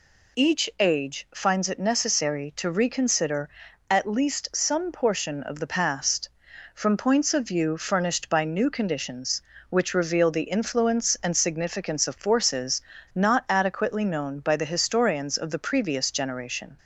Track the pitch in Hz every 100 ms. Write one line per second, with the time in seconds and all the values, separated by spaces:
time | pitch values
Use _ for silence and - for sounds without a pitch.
0 | _ _ _ - 294 311 - - 190 151
1 | 139 - - - 196 190 185 - 196 233
2 | 220 - 147 147 143 - 180 170 247 -
3 | 254 - 151 147 147 - - _ _ 196
4 | 208 214 285 - - - - 302 359 -
5 | 233 190 - 143 - 147 156 180 170 135
6 | - - - _ - - - - 214 208
7 | 254 277 285 311 233 180 160 160 - 190
8 | 175 - - 160 156 170 269 - 202 143
9 | - 127 131 - _ - - 185 180 185
10 | 165 170 170 160 - 202 226 240 233 233
11 | - - 180 170 175 160 170 202 175 151
12 | - - 202 233 - 131 127 - - -
13 | - 185 202 247 - 190 190 - 214 214
14 | 208 156 143 143 156 151 151 170 - 226
15 | 240 147 143 - 160 160 - 269 196 135
16 | - - 135 127 123 - - 143